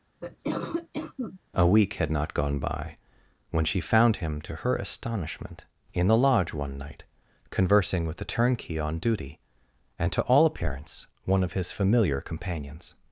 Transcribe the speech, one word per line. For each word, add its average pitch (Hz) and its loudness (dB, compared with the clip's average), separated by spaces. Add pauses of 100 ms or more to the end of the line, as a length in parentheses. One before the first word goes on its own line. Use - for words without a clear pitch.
(1600)
A 87 6
week 101 4
had 76 -2
not 73 -2
gone 71 0
by, 76 -4 (540)
when 82 2
she - -2
found 113 4
him 76 -4
to 80 -8
her 123 -2
astonishment - -6 (280)
in 87 2
the 113 6
Lodge 120 2
one 69 -4
night, 69 -10 (480)
conversing 92 2
with 78 -4
the - -8
turnkey 120 0
on 78 -2
duty, 82 -2 (600)
and 92 2
to - 0
all 143 6
appearance 71 -4 (200)
one 95 4
of 87 -2
his 92 -2
familiar 98 2
companions. 76 -8 (180)